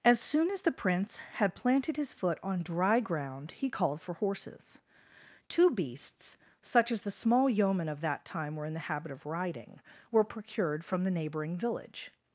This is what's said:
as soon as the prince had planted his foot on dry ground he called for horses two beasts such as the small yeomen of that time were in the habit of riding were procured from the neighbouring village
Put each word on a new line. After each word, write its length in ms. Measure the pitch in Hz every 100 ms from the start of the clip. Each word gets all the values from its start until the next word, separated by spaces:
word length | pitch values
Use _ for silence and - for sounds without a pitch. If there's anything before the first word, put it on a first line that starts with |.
as 160 | 240 240
soon 300 | - 302 339
as 140 | 392
the 80 | -
prince 460 | 262 190 180 202 - -
had 200 | - 196
planted 420 | - 247 269 262
his 160 | 302 285
foot 280 | - 180 160
on 220 | 190 185
dry 360 | 165 170 190 233
ground 520 | 208 160 139 135 147
he 180 | - 269
called 320 | - 165 151
for 120 | -
horses 680 | 170 202 196 - - - - _ _ _ - - - _
two 200 | - 349
beasts 680 | 220 139 117 - _ - - _ _
such 280 | - 240 226
as 120 | 226
the 100 | 202
small 400 | - 226 240 269
yeomen 380 | 208 196 190 160
of 120 | 147
that 240 | 156 143
time 300 | - 175 151
were 120 | 156 151
in 80 |
the 60 | 156
habit 300 | - 151 160
of 160 | 131 147
riding 540 | 165 180 127 110 - - - _
were 140 | 226 214
procured 580 | 220 - - 165 151
from 220 | - 185 185
the 60 |
neighbouring 460 | 175 151 156 151 175
village 540 | 233 165 - - - _ _